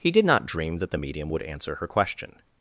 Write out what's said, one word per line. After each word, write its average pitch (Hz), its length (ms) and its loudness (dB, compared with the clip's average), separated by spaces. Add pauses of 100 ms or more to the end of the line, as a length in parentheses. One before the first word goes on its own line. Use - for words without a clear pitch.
He 170 60 4
did 208 160 6
not 139 220 4
dream 82 300 -2
that 87 120 -2
the - 80 -4
medium 76 340 -4
would 80 140 -2
answer 76 360 -8
her 87 100 -6
question. - 480 -2 (260)